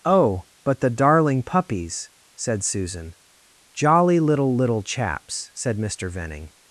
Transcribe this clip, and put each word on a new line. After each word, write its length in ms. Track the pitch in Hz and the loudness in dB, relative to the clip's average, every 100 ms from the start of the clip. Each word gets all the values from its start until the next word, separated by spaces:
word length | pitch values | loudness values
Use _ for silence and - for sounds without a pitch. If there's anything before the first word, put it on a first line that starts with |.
"Oh, 400 | 160 190 131 90 - _ | 4 4 4 0 -8 _
but 160 | - 135 | -4 0
the 100 | 131 | -2
darling 540 | 117 139 160 151 131 | 2 4 4 4 0
puppies," 640 | - 185 180 95 85 - - _ _ | 0 -2 -2 -6 -6 -10 -14 _ _
said 280 | - - 107 | -10 -4 -4
Susan. 520 | - 101 90 90 82 - _ _ _ _ _ | -4 -4 -6 -8 -14 -18 _ _ _ _ _
"Jolly 480 | - 151 165 180 175 | -2 2 4 4 4
little 360 | 151 143 135 | 2 2 2
little 260 | 123 123 110 | 2 0 0
chaps," 720 | 101 - 107 76 - - - | -4 -4 -4 -4 -8 -12 -10
said 260 | - 131 107 | -8 -6 -4
Mister 280 | 107 - 92 | -4 -6 -8
Venning. 460 | 90 82 76 78 _ _ | -8 -10 -12 -16 _ _